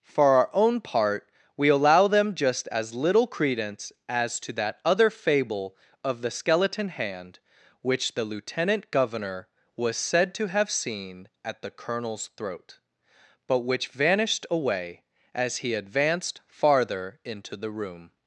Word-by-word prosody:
For 140 Hz, -2 st, +5 dB
our 130 Hz, -, +5 dB
own 230 Hz, +4 st, +4 dB
part, 105 Hz, -, -1 dB, 0.3 s
we 145 Hz, +1 st, +3 dB
allow 150 Hz, +6 st, +7 dB
them 205 Hz, 0 st, +3 dB
just 130 Hz, -5 st, 0 dB
as 115 Hz, 0 st, -4 dB
little 185 Hz, -, +4 dB
credence 115 Hz, -, -3 dB, 0.2 s
as 120 Hz, -1 st, -1 dB
to -, -, -9 dB
that 105 Hz, +1 st, -3 dB
other 220 Hz, +3 st, +5 dB
fable 130 Hz, -, -1 dB, 0.3 s
of 130 Hz, -3 st, -3 dB
the 120 Hz, -, -2 dB
skeleton 195 Hz, -, +1 dB
hand 90 Hz, -, -7 dB, 0.4 s
which 130 Hz, +1 st, 0 dB
the -, -, -2 dB
lieutenant 165 Hz, -, -2 dB
governor 110 Hz, -8 st, -2 dB, 0.3 s
was 115 Hz, -1 st, -2 dB
said 180 Hz, +7 st, +2 dB
to 215 Hz, -2 st, -3 dB
have 205 Hz, +2 st, +1 dB
seen 95 Hz, -, -5 dB, 0.2 s
at -, -, -9 dB
the -, -, -8 dB
Colonel's 120 Hz, -3 st, -6 dB
throat, -, -, -11 dB, 0.7 s
but 130 Hz, -1 st, +2 dB
which 130 Hz, +1 st, -2 dB
vanished 190 Hz, -, +2 dB
away, 95 Hz, -, -2 dB, 0.3 s
as 125 Hz, -1 st, -1 dB
he 120 Hz, -3 st, -3 dB
advanced 145 Hz, -, -1 dB
farther 120 Hz, -10 st, +1 dB
into 110 Hz, -5 st, -10 dB
the 110 Hz, +1 st, -7 dB
room. 90 Hz, -6 st, -10 dB
125 Hz, 145 wpm, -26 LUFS, 105-170 Hz, 0.7 s, allow